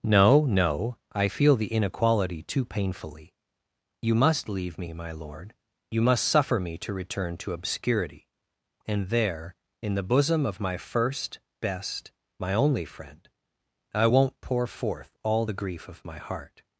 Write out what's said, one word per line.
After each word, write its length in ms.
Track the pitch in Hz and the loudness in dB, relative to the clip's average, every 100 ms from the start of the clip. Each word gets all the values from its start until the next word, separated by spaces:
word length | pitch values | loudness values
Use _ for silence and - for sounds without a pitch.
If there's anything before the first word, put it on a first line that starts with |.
No, 420 | 110 104 98 143 | 6 8 8 8
no, 520 | 147 95 87 76 113 120 _ | 4 4 2 2 -4 -6 _
I 160 | 104 101 | 0 0
feel 300 | - 147 123 | 4 4 4
the 160 | 107 | 2
inequality 680 | 110 101 - 117 113 92 82 | 0 0 2 2 2 0 -4
too 220 | - 139 | -4 -4
painfully; 680 | 120 107 95 90 78 73 80 _ _ _ _ _ _ _ | -2 -2 -2 -4 -10 -12 -18 _ _ _ _ _ _ _
you 140 | 110 113 | 0 4
must 320 | 139 156 - | 4 2 -4
leave 300 | 98 90 85 | -4 -4 -6
me, 160 | 85 | -8
my 180 | 82 85 | -8 -8
Lord; 420 | 80 76 76 98 - _ _ _ | -8 -10 -12 -14 -18 _ _ _
you 100 | 110 | 2
must 220 | 117 123 - | 2 2 2
suffer 320 | 151 143 113 | 2 2 -2
me 180 | 87 82 | -2 -6
to 160 | - | -6
return 420 | 95 90 - 90 85 | -6 -6 -4 -4 -4
to 140 | - | -6
obscurity; 760 | 85 - - - 113 85 - _ _ _ _ _ _ - | -6 -6 -4 0 0 -2 -8 _ _ _ _ _ _ -4
and 240 | 104 92 | -2 0
there, 460 | 117 107 80 85 - _ _ | 0 0 -2 -10 -14 _ _
in 140 | 107 98 | -2 -2
the 80 | |
bosom 420 | 95 131 143 165 127 | 2 2 4 0 0
of 140 | 90 | -2
my 180 | 98 90 | -4 -4
first, 600 | - 120 123 139 - - _ _ | -4 0 0 -2 -10 -12 _ _
best, 520 | 107 92 - - - _ _ _ | -4 -4 -8 -10 -14 _ _ _
my 160 | 92 | -2
only 320 | 101 143 117 78 | 2 2 0 -4
friend, 420 | - 73 71 _ _ _ _ _ _ _ | -10 -16 -16 _ _ _ _ _ _ _
I 140 | 104 113 | 0 4
won't 340 | 127 135 _ | 4 2 _
pour 260 | - 123 120 | -4 -2 -2
forth 480 | - 113 78 - _ | -4 -4 -4 -10 _
all 220 | 110 110 | -2 0
the 100 | 107 | 0
grief 340 | 98 98 85 - | -4 -6 -6 -10
of 160 | 85 | -14
my 140 | 82 80 | -12 -12
heart! 440 | - 92 69 - _ | -8 -10 -10 -20 _